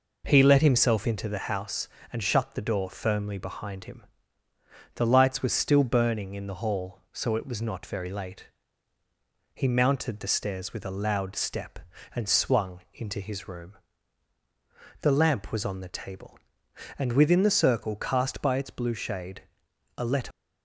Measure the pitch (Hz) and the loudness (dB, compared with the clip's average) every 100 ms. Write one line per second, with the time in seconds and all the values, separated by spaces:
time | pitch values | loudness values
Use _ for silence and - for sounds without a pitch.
0 | _ _ - 139 135 139 147 123 127 110 | _ _ 4 6 8 8 6 4 4 2
1 | 120 107 107 101 - 101 101 - - - | 2 -2 -4 -4 -4 -4 -4 -8 -10 -14
2 | - 117 - 139 - - 107 104 92 - | -10 -6 0 0 0 -6 -2 -2 -2 -2
3 | 110 107 104 101 92 - 104 95 - - | 0 0 -2 -6 -8 -8 -8 -8 -10 -14
4 | - _ _ _ _ _ _ - - - | -18 _ _ _ _ _ _ -20 -20 -2
5 | 117 127 131 - 120 - - 143 127 123 | 4 6 4 2 -2 -2 2 4 4 2
6 | 117 110 98 101 98 92 113 101 92 - | 2 0 -4 -6 -6 -4 -2 -2 -4 -12
7 | _ - 123 110 139 110 113 92 - 101 | _ -6 -2 -2 -2 -4 -4 -4 -6 -6
8 | 90 98 92 92 - _ _ _ _ _ | -4 -6 -8 -12 -20 _ _ _ _ _
9 | _ _ _ _ _ - 131 123 127 135 | _ _ _ _ _ -4 0 2 2 0
10 | - 104 120 - 107 95 95 107 101 95 | -4 -6 -4 -2 -2 -6 -6 -8 -6 -4
11 | 104 101 95 - - - 87 - - - | -2 0 -2 -6 -6 -6 -8 -14 -16 -20
12 | - - 107 - - 123 95 90 _ - | -8 -6 -2 -2 2 2 2 -8 _ -10
13 | 107 104 95 101 - 87 85 - _ _ | -6 -6 -6 -8 -8 -12 -12 -18 _ _
14 | _ _ _ _ _ _ _ _ - - | _ _ _ _ _ _ _ _ -20 -2
15 | 151 139 160 120 - 110 104 95 92 - | 0 4 2 0 -2 -4 -4 -6 -8 -10
16 | - 95 - - _ _ _ - - - | -12 -12 -16 -20 _ _ _ -18 -16 -4
17 | 127 120 147 175 202 - 143 117 - 104 | 0 4 6 6 4 4 4 2 -2 -6
18 | - 131 127 - 139 131 139 - 120 113 | 0 0 0 -2 0 0 -4 -4 -2 -2
19 | - 95 90 92 _ _ _ _ _ - | -4 -6 -6 -12 _ _ _ _ _ -6
20 | 120 135 - - _ _ | -2 0 -2 -14 _ _